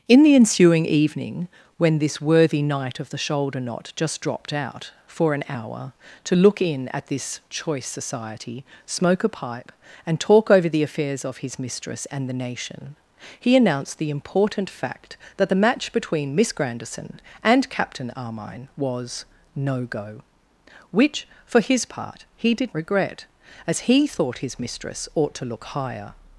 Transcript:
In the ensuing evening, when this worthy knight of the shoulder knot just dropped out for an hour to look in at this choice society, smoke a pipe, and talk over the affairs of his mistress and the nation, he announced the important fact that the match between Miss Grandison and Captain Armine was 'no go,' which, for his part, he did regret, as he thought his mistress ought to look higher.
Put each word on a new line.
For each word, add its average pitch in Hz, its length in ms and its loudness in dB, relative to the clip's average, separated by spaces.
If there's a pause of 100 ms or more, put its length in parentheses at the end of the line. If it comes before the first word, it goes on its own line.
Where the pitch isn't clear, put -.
In 254 160 10
the 294 120 8
ensuing 170 500 6
evening, 151 600 0 (300)
when 160 220 2
this 147 200 -2
worthy 160 420 4
knight 143 380 -4
of 143 120 -12
the - 60 -8
shoulder 139 420 -4
knot 123 360 -10
just - 240 -4
dropped - 320 -6
out - 400 -8 (160)
for 160 260 0
an 143 140 -4
hour 120 460 -10 (320)
to 190 100 2
look 196 260 6
in 143 280 -2
at - 180 -8
this - 320 -8 (100)
choice - 380 -6
society, 117 800 -10 (200)
smoke 180 380 0
a 220 60 0
pipe, 123 420 -10 (340)
and 160 140 -2
talk 214 300 6
over 190 180 8
the 156 160 2
affairs 143 400 -4
of 131 140 -8
his - 220 -10
mistress - 480 -10
and 139 200 -6
the 127 60 -6
nation, 127 600 -10 (440)
he 247 160 4
announced 165 440 4
the 151 100 -2
important 190 640 -2
fact - 460 -10 (200)
that 196 140 2
the - 60 2
match 214 360 2
between 147 460 -4
Miss 233 160 2
Grandison - 680 -8 (220)
and 262 260 4
Captain - 420 -6
Armine 113 640 -12
was 123 480 -6 (280)
'no 135 320 -4
go,' 107 380 -12 (680)
which, 254 360 0 (180)
for - 140 2
his 240 260 0
part, - 400 -14 (120)
he 233 180 0
did 247 200 -6
regret, 165 500 -2 (420)
as - 220 -4
he 277 180 6
thought 139 320 -4
his - 220 -8
mistress - 540 -10
ought 147 220 0
to 135 100 -8
look 117 180 -10
higher. 117 500 -8 (240)